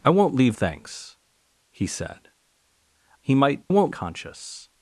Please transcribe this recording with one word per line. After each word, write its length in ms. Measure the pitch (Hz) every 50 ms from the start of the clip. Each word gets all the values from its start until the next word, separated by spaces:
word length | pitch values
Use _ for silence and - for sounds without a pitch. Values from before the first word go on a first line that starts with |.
| -
"I 60 | 151
won't 260 | 170 202 208 160 135
leave 220 | 127 131 120
thanks," 640 | 107 - 104 85 78 - - - - - - - - _ _ _ _ _ _ _ _ _ _ _
he 160 | _ - 101
said. 400 | 90 - - 82 80 - - _ _ _ _ _ _ _ _ _ _ _ _ _ _ _ _ _ _ _ _
"He 160 | _ - 131
might 360 | 135 139 143 139 - -
won't 260 | _ 185 202 190 -
conscious." 800 | - - - 85 87 - - 82 - - - - - - - _ _ _